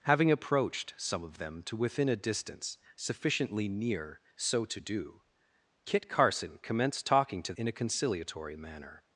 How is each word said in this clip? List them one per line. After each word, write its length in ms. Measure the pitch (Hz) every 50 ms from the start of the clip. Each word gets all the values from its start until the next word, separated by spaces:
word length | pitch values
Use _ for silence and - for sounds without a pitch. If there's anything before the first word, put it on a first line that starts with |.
| _
Having 260 | - 147 143 165 160
approached 640 | 151 139 - - 143 139 123 - - - - - -
some 260 | - - - 101 87 85
of 140 | 82 78
them 240 | - 82 78 80 85 85
to 120 | - 117
within 340 | 110 120 117 - - 143 135
a 60 | 120
distance 640 | 104 - 113 107 - - - - - - - - _ _ - -
sufficiently 720 | - - - 117 - - 156 - - 143 - 98 107 107 101
near 500 | 98 101 113 120 107 85 78 76 80 - _ _ _
so 300 | - - - - 120 113
to 160 | - - 80
do, 400 | 78 - 104 104 78 - - - _ _ _ _ _ _ _ _ _ _ _ _ _
Kit 240 | - - 202 - -
Carson 500 | - - 135 107 - - - 82 - -
commenced 440 | - - 113 113 123 139 - - -
talking 380 | - 139 135 139 - 101 92 -
to 100 | - 90
in 100 | - 113
a 60 | 117
conciliatory 840 | - - 120 113 - - 151 131 98 85 82 - - 80 80 76 76
manner. 480 | 78 80 80 78 78 69 71 73 - _ _ _